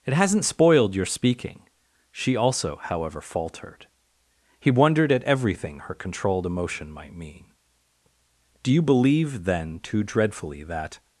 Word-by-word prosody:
It 130 - -2
hasn't 200 +6 +3
spoiled 160 - +5
your 95 -1 -1
speaking" 125 +5 -2 0.5
She 130 - -1
also 125 +2 0
however 80 -3 -7
faltered. 80 -1 -9 0.7
He 140 - +3
wondered 155 +3 +4
at 125 -2 +2
everything 100 - -1
her - - -11
controlled 95 0 -4
emotion 85 -4 -6
might 75 0 -17
mean. 80 -3 -18 1.1
"Do 130 - 0
you 155 +6 +5
believe 140 - +2
then 85 -3 -3
too 105 +3 -3
dreadfully! 105 -9 -3
that 80 -1 -9
105 Hz, 135 wpm, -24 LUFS, 85-135 Hz, 1.1 s, spoiled